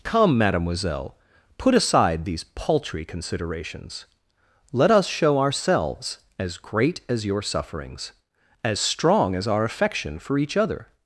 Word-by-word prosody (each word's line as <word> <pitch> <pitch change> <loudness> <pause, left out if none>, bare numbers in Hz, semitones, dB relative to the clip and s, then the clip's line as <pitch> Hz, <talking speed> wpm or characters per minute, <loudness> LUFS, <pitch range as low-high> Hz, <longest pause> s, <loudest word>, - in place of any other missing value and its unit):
Come, 215 - +4
mademoiselle, 85 -7 -1 0.4
put - - +4
aside 80 0 +4
these 80 -3 -5
paltry 80 0 -3
considerations; 85 -1 -8 0.7
let 130 - +5
us 205 -5 +6
show 150 -4 +2
ourselves 140 +6 0 0.2
as 90 -2 -5
great 120 - -1
as 120 -4 -2
your 100 +1 -1
sufferings, 65 -8 -6 0.5
as - - 0
strong 90 0 +3
as 90 +3 -3
our 105 0 +1
affection 115 - -2
for 135 +10 -3
each 145 +4 -1
other." 215 +2 -1
105 Hz, 130 wpm, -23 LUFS, 85-140 Hz, 0.7 s, us